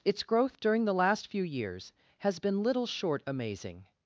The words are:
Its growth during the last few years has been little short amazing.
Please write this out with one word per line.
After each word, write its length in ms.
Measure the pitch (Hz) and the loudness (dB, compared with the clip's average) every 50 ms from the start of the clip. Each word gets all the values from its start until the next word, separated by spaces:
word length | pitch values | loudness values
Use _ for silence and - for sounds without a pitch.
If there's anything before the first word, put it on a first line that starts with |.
| _ | _
Its 200 | 196 202 - - | 0 0 0 -2
growth 360 | - 226 233 262 262 - _ | 2 2 2 2 2 -2 _
during 260 | - 214 220 226 226 | 2 2 2 4 2
the 100 | 208 190 | 2 2
last 320 | 185 180 190 214 - - | 4 4 4 2 0 -4
few 160 | - - 202 185 | -6 -4 -4 -2
years 500 | 170 143 127 110 95 90 92 - - _ _ _ _ _ _ | -2 -2 -2 -4 -4 -6 -8 -12 -16 _ _ _ _ _ _
has 200 | - 202 185 | -2 -2 0
been 260 | - - 202 196 196 208 | 0 -2 0 0 2 0
little 220 | 240 262 254 247 | 0 0 0 -2
short 360 | 214 - - - 170 147 135 _ | -4 -4 -4 -2 -2 -2 -2 _
amazing. 640 | 139 139 131 120 110 101 95 - 95 87 90 98 _ _ _ _ | -4 -4 -4 -4 -4 -6 -6 -8 -12 -12 -12 -18 _ _ _ _